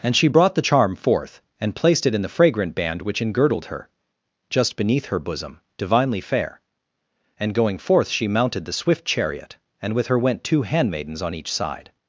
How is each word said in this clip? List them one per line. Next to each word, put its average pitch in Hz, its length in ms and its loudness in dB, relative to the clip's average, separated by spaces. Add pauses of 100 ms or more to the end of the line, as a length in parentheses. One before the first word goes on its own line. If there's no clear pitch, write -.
And 123 120 0
she - 120 2
brought 165 280 4
the 165 60 0
charm 120 360 2
forth 82 460 -2 (200)
and 107 140 -4
placed 165 320 2
it 113 80 2
in 101 80 0
the 95 60 -4
fragrant 107 460 2
band 85 280 -4
which 101 180 -4
engirdled 113 440 0
her, - 240 -12 (600)
just - 280 0
beneath 113 300 0
her 95 120 -2
bosom, 76 420 -8 (160)
divinely 110 440 0
fair. - 400 -4 (800)
And 104 160 -2
going 107 240 2
forth 170 300 2
she - 180 -2
mounted 107 380 0
the 87 80 -8
swift - 320 0
chariot, 76 520 -4 (240)
and 107 120 -4
with 120 140 0
her 127 120 2
went 120 240 0
two 151 200 0
handmaidens 87 600 -2
on 85 120 -4
each 80 160 -10
side. - 400 -6 (180)